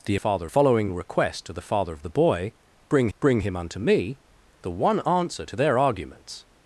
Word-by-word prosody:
The 100 - 0
father 100 -4 -1
following 115 - +3
request 90 - -2
to - - -12
the - - -10
father 90 -4 -2
of 75 - -16
the - - -10
boy, - - +1 0.3
"Bring 130 -6 +3
bring 130 -7 +3
him 100 -2 -4
unto 85 0 -8
me," 165 -10 +1 0.4
the 95 - -7
one 185 - +1
answer 175 +2 -1
to - - -13
their 140 -1 +2
arguments. 105 - -2
115 Hz, 190 wpm, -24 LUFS, 90-140 Hz, 0.4 s, following